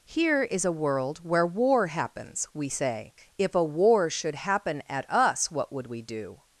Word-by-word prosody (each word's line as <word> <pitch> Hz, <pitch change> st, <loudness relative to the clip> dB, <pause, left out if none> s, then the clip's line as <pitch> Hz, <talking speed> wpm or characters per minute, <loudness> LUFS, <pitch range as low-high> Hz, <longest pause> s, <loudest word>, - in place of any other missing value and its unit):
"Here 315 Hz, -4 st, +2 dB
is 190 Hz, -5 st, -1 dB
a 180 Hz, -, +2 dB
world 145 Hz, -2 st, -2 dB
where 170 Hz, 0 st, +2 dB
war 235 Hz, +5 st, +3 dB
happens," 165 Hz, 0 st, -5 dB
we 145 Hz, -2 st, -5 dB
say. 130 Hz, -6 st, -4 dB, 0.2 s
"If 190 Hz, -2 st, -1 dB
a 175 Hz, -, +5 dB
war 175 Hz, +4 st, +4 dB
should 155 Hz, -1 st, -3 dB
happen 180 Hz, -1 st, -2 dB
at 135 Hz, -1 st, -5 dB
us 250 Hz, -3 st, +3 dB
what 145 Hz, -, -4 dB
would 130 Hz, -3 st, -8 dB
we 120 Hz, -1 st, -10 dB
do? 110 Hz, -1 st, -11 dB
165 Hz, 180 wpm, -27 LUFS, 140-195 Hz, 0.2 s, a